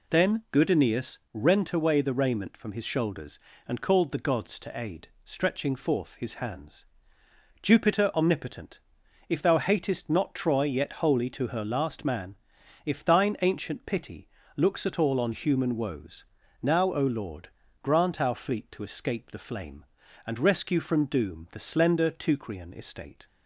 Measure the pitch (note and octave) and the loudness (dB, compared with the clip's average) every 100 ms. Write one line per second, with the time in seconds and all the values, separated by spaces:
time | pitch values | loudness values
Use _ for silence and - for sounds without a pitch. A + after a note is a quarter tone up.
0 | _ D#3+ F#3+ A3 - C#3+ E3 E3+ B2+ A2+ | _ 4 4 2 2 2 4 4 4 2
1 | B2 - _ A2 B2+ G3 F#3 E3+ D#3+ D3 | -4 -12 _ 0 2 2 2 0 2 2
2 | C#3 B2+ C3+ A2+ F#2 - A2 G#2 - C#3 | 2 0 0 0 -4 -10 -10 -8 -4 -2
3 | A2 F2 D2 - - - - A#2+ - F#3+ | -2 -6 -12 -16 -20 -20 -8 -6 2 2
4 | D#3 C3+ - B2 - - - B2 A#2 E2 | 4 -2 0 -2 -2 -12 -10 -8 -8 -10
5 | - _ - - F3+ - C#3+ C3+ - A#2+ | -16 _ -16 -4 -4 -2 -4 -2 -2 -2
6 | F2+ - A#2 - A#2+ E2 D2 - - _ | -4 -10 -10 -6 -8 -8 -14 -20 -20 _
7 | _ _ _ _ _ _ - A3+ A3 G3+ | _ _ _ _ _ _ 4 6 6 2
8 | G3+ E3 D#3+ D3 B2+ - D#2+ - _ _ | 2 4 4 2 -2 -10 -14 -18 _ _
9 | _ _ _ D3+ F3 D#3+ - G3+ - F3+ | _ _ _ 0 4 4 4 0 0 -4
10 | - E3 G3 - E3+ C3+ D3 B2+ C#3 - | 0 0 0 -2 0 2 2 0 -2 0
11 | D#3+ C3 B2+ - A#2+ A#2 G#2+ B2 D#3+ - | 2 4 0 -4 -4 -4 -2 -2 -2 -2
12 | C#3+ A#2+ F#2 - _ _ _ - - C#3+ | -2 -2 -6 -16 _ _ _ -10 -6 -4
13 | - F3 G3+ G3+ F#3 F#3+ - D3+ - D3+ | 4 4 4 2 0 0 -6 -8 -4 -6
14 | - D#2+ - _ _ - F3 - F#3 - | -4 -16 -18 _ _ 0 0 0 -4 0
15 | D3+ C3 A#2+ A2 D#3 C3 B2+ A#2 G#2+ D2+ | 2 2 0 -2 0 2 2 0 -4 -6
16 | D#2+ - _ _ _ _ C3+ E3 F#3 D3 | -14 -20 _ _ _ _ 0 2 2 0
17 | C3+ A2+ F#2+ D2+ - _ _ _ C3+ D#3 | 0 -2 -6 -10 -16 _ _ _ 0 2
18 | F3+ E3+ C3 A#2 - A2+ - - G2+ - | 2 0 -2 -2 -4 -6 -6 -12 -10 -6
19 | - A#2 - G2+ - A2 D#2 C#2+ - _ | -4 -6 -8 -16 -8 -8 -8 -14 -20 _
20 | _ - - A2+ D#3+ - - E3+ - D#3+ | _ -14 -10 2 2 2 0 -2 2 0
21 | C#3+ C#3 G2+ D#2+ E2 - - D#3+ E3+ E3+ | 2 0 -2 -6 -14 -10 -4 2 2 4
22 | E3 D#3 - C#3+ - F#2+ E2+ F2+ - - | 0 0 0 0 -2 -10 -10 -12 -10 -10
23 | D2 - - _ | -14 -16 -20 _